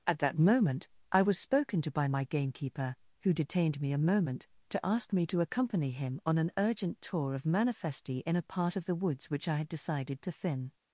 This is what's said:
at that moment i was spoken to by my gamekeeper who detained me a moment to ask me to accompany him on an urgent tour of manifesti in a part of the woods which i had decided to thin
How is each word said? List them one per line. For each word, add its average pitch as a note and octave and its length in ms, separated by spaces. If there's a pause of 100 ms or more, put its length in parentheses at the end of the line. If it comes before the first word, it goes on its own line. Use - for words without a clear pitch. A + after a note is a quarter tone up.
at E3 100
that D3+ 220
moment F3 500 (220)
i F#3+ 100
was G3 160
spoken C4+ 460
to D3+ 80
by C#3+ 160
my C3+ 160
gamekeeper C3+ 720 (260)
who F#3+ 120
detained D#3 460
me C#3 120
a C#3+ 80
moment D#3+ 480 (220)
to - 140
ask A3+ 300
me F3+ 140
to E3+ 160
accompany F3+ 480
him C3 340
on D#3+ 140
an E3 180
urgent G3+ 460
tour C#3 320
of C#3 120
manifesti D#3+ 720
in E3 160
a F3 60
part F3 340
of F3+ 100
the F3+ 100
woods E3 340
which D3 180
i D3+ 100
had D#3 100
decided C#3 540
to F3 100
thin C3 400 (220)